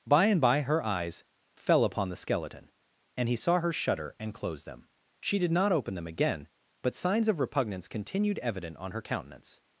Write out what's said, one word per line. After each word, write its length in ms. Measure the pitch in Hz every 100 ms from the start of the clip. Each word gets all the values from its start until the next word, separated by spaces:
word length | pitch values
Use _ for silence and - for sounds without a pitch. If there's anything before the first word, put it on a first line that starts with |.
By 200 | - 147
and 160 | 208 190
by 200 | 127 143
her 200 | 127 156
eyes 420 | 113 92 85 - _ _ _
fell 280 | _ - 160
upon 260 | 110 - 95
the 60 |
skeleton, 560 | 90 - 98 78 73 - _ _ _ _
and 140 | - 120
he 60 |
saw 240 | 120 - 175
her 120 | 170
shudder 440 | 160 - 90 78 -
and 140 | 110
close 300 | - 95 78
them. 260 | - 62 - _ _ _
She 160 | - 202
did 140 | 175
not 200 | 170 202
open 220 | 170 113
them 140 | 92 85
again, 400 | 82 147 82 73 _ _ _
but 140 | 131
signs 340 | - 175 214 220
of 100 | 165
repugnance 480 | 131 143 113 95 -
continued 520 | 110 101 196 208 202
evident 380 | 123 95 85 80
on 160 | 95
her 80 | 104
countenance. 580 | - 110 69 64 - - _ _